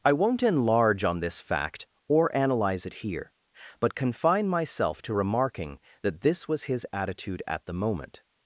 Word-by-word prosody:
I 140 - +7
won't 225 - +2
enlarge 115 - +4
on 85 -4 +1
this 85 0 0
fact - - -3 0.2
or 160 +3 +4
analyze 115 -9 +1
it - - -11
here, - - -6 0.5
but - - +1
confine 165 - +2
myself 170 -5 0
to 110 - -5
remarking 100 - -1 0.2
that 80 - -2
this 160 +5 +2
was 155 -1 -1
his 125 -3 -2
attitude 95 -1 -5
at - - -5
the 90 - -9
moment. 95 -5 -4
115 Hz, 165 wpm, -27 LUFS, 95-155 Hz, 0.5 s, I